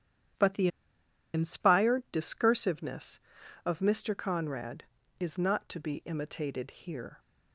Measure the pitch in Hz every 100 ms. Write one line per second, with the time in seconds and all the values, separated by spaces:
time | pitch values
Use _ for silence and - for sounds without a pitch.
0 | _ _ _ _ 196 196 180 _ _ _
1 | _ _ _ 160 160 - 202 180 226 254
2 | - 160 - - 226 240 190 156 147 123
3 | - - _ - - - 175 165 190 214
4 | - 202 202 175 156 135 117 147 - _
5 | _ _ 170 - 180 202 _ 165 151 143
6 | - 156 151 - 147 127 127 - - 147
7 | 120 - _ _ _